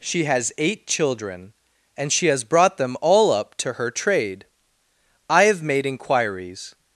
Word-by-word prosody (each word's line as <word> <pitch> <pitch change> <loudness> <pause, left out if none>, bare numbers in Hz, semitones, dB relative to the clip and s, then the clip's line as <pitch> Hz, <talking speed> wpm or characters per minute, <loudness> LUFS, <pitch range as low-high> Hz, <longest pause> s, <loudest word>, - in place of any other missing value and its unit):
She 170 -2 -2
has 125 -6 -1
eight 175 +8 -3
children, 105 - -3 0.4
and 140 +1 -6
she 180 - +3
has 135 -5 +2
brought 175 - +3
them 130 -4 -4
all 195 +7 +5
up 105 - -3
to - - -4
her - - -5
trade. 95 -1 -2 0.8
I - - +7
have 210 -4 +3
made 140 -3 -2
inquiries. 100 -8 -4
135 Hz, 155 wpm, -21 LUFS, 105-165 Hz, 0.8 s, I